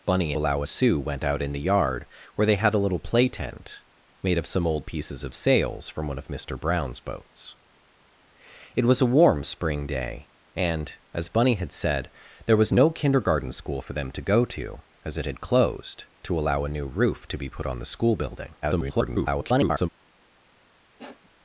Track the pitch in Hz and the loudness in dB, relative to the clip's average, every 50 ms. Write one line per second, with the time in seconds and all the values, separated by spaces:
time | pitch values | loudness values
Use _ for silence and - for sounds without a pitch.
0 | _ - 92 92 85 76 73 76 76 73 71 71 71 - - - 131 123 90 73 | _ 2 2 2 2 0 0 0 0 0 0 0 0 0 2 4 4 4 4 2
1 | 67 - 71 69 - 71 71 69 71 71 71 71 71 90 98 101 78 67 64 60 | 0 -2 -4 -2 0 0 0 0 -2 -4 -4 -2 0 0 2 2 2 0 -2 -4
2 | - - - - - - _ - 107 104 104 92 110 107 101 104 101 98 90 82 | -8 -14 -20 -20 -20 -10 _ 0 2 2 2 4 2 2 4 4 2 2 0 -2
3 | - - - 120 131 123 - - 76 - - - - - - - _ _ _ _ | -2 0 2 2 2 2 0 -4 -8 -8 -8 -12 -16 -18 -18 -20 _ _ _ _
4 | _ _ _ _ - 95 87 82 85 - - 92 85 82 78 73 - - - 78 | _ _ _ _ 0 0 0 2 0 0 0 0 2 2 0 -2 -4 -4 -4 -4
5 | 71 - 71 65 - 65 - - - 135 135 101 76 60 53 52 - - - - | -2 -2 -2 -4 -6 -4 -4 0 2 4 4 4 2 0 -2 -6 -6 -6 -4 -4
6 | 78 73 69 69 - - 73 67 - - 65 64 71 80 87 85 73 64 60 - | -4 -4 -4 -6 -6 -8 -8 -8 -6 -8 -8 -4 -2 0 0 0 -2 -4 -6 -8
7 | _ - 50 - - _ _ - - - - _ _ _ _ _ _ _ _ _ | _ -10 -10 -10 -14 _ _ -10 -10 -10 -12 _ _ _ _ _ _ _ _ _
8 | _ _ _ _ _ _ _ _ - - - - - - - - 120 120 127 - | _ _ _ _ _ _ _ _ -20 -20 -20 -20 -20 -4 -2 2 4 4 6 6
9 | 135 120 123 143 175 143 87 73 67 - - _ 82 80 76 73 73 69 71 65 | 4 4 6 6 6 6 6 4 0 -2 -2 _ -2 -2 -2 -2 -2 -2 -4 -4
10 | 62 57 55 58 - _ _ _ _ _ _ 90 92 85 85 78 78 - - - | -4 -4 -8 -10 -14 _ _ _ _ _ _ -2 -2 0 0 -2 -4 -8 -10 -16
11 | _ _ - 90 85 - - 117 120 131 120 87 92 76 - - - 82 73 67 | _ _ -8 -6 -6 -2 0 2 2 2 2 0 -2 -4 -2 0 0 0 0 -2
12 | - - _ - - - - - - - 110 107 110 - 92 107 139 165 156 - | -4 -8 _ -20 -20 -20 -20 -10 2 2 4 4 4 4 6 6 6 4 4 0
13 | - 139 135 135 98 95 80 73 64 64 65 - - - 71 67 - - 67 73 | 0 2 2 2 2 2 0 0 0 -4 -6 -6 -4 -4 -6 -6 -6 -6 -6 -6
14 | 69 65 - - 71 - 101 117 123 113 - - 53 52 50 - - _ _ _ | -6 -6 -6 -6 0 2 2 2 2 0 -2 -8 -8 -8 -10 -12 -16 _ _ _
15 | _ - - 80 73 76 67 - - - 123 131 113 67 55 - - - - - | _ -4 -4 -2 -2 -4 -6 -8 -4 2 4 4 4 2 0 -6 -10 -12 -12 -12
16 | - _ _ _ - - 90 80 76 76 71 71 71 73 76 73 71 67 65 90 | -14 _ _ _ -4 -2 0 0 2 0 0 0 -2 -2 -4 -4 -6 -4 -2 0
17 | 123 110 73 - - - - 67 69 67 - - - 67 64 60 57 - - - | 0 0 0 -2 -8 -10 -8 -6 -6 -8 -6 -6 -6 -4 -4 -4 -4 -6 -2 0
18 | 117 117 110 73 65 67 - - - - - _ - 76 85 85 69 69 - 117 | 2 2 2 2 -2 -6 -6 -10 -12 -14 -10 _ -2 0 0 0 0 0 0 0
19 | - - 120 104 73 - 71 71 - - 117 135 104 87 - - 90 85 _ _ | 0 0 0 -2 0 0 0 -2 0 0 2 2 2 2 2 0 0 -2 _ _
20 | _ _ _ _ _ _ _ _ _ _ _ _ _ _ _ _ _ _ _ _ | _ _ _ _ _ _ _ _ _ _ _ _ _ _ _ _ _ _ _ _
21 | - - - _ _ _ _ _ | -18 -18 -18 _ _ _ _ _